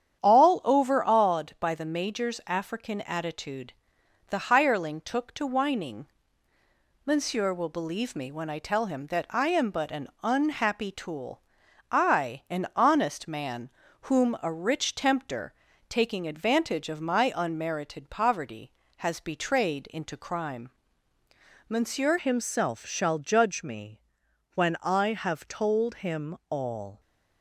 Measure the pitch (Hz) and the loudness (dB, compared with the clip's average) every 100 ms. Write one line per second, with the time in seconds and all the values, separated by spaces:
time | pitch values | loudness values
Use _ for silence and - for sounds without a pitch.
0 | _ _ 202 233 330 370 - 277 254 269 | _ _ 8 10 10 6 4 4 4 2
1 | 196 220 202 165 156 - 170 165 160 165 | 4 6 6 2 -4 -4 -4 -2 -4 -4
2 | 190 208 240 226 - 180 196 226 - 208 | -4 -4 -6 -6 -4 -4 -4 -10 -6 -8
3 | - 175 170 - - 135 127 _ _ _ | -4 -4 -4 -8 -10 -10 -12 _ _ _
4 | _ _ _ 196 - 247 294 214 160 156 | _ _ _ -6 4 4 6 2 0 -6
5 | - 240 240 - 285 254 285 254 147 107 | -4 -4 -4 -8 -2 0 0 -2 -4 -10
6 | 147 _ _ _ _ _ _ _ _ _ | -14 _ _ _ _ _ _ _ _ _
7 | - 294 - 233 196 180 165 170 165 185 | 0 0 0 0 0 0 -4 -4 -4 -4
8 | 247 156 131 151 160 151 - 208 220 139 | -4 -6 -8 -8 -6 -8 -2 0 0 -6
9 | 143 175 - 226 294 359 226 180 151 151 | -2 -4 -2 -2 2 2 2 -2 -4 -6
10 | 135 _ 220 262 302 285 220 208 202 - | -8 _ 0 2 2 2 -2 0 -6 -8
11 | - 151 120 - _ _ _ _ _ 277 | -10 -8 -8 -14 _ _ _ _ _ 2
12 | 359 196 131 131 _ 180 180 - 254 311 | 4 2 0 -8 _ -4 -2 2 4 4
13 | 156 - - 151 143 120 123 _ _ _ | 2 -4 -8 -6 -4 -6 -10 _ _ _
14 | - 262 247 226 165 165 190 294 - - | 0 2 4 0 -4 -2 -2 0 -2 0
15 | 269 262 - 123 85 _ _ _ _ 240 | 2 2 -2 -6 -8 _ _ _ _ 0
16 | 226 196 165 156 220 294 320 165 147 151 | 0 -2 -6 -4 2 2 2 -4 -4 -6
17 | 165 185 254 - 170 160 160 156 147 156 | -2 2 2 0 -4 -4 -4 -6 -8 -14
18 | 139 - 226 208 127 110 117 _ _ _ | -14 0 0 0 -6 -12 -18 _ _ _
19 | 175 165 - 151 - 269 196 143 - 156 | -4 -4 -8 -8 0 2 2 -2 -8 -10
20 | 151 143 - 170 156 123 123 _ _ _ | -10 -12 -6 -6 -4 -8 -12 _ _ _
21 | _ _ _ _ _ - _ 226 233 - | _ _ _ _ _ -20 _ -2 -2 0
22 | 277 349 269 247 - - 165 113 - - | 2 2 2 0 0 0 0 -2 -8 -2
23 | 180 160 139 220 226 - 156 107 104 107 | 0 0 2 4 4 0 -10 -10 -12 -20
24 | _ _ _ _ _ - 175 165 165 190 | _ _ _ _ _ 0 2 2 0 2
25 | 208 220 190 160 - - 214 214 233 - | 2 0 -4 -4 -8 -2 0 2 0 -4
26 | 180 160 151 175 _ 147 127 110 101 101 | -4 -4 -6 -10 _ -4 -4 -6 -10 -14
27 | _ _ _ _ | _ _ _ _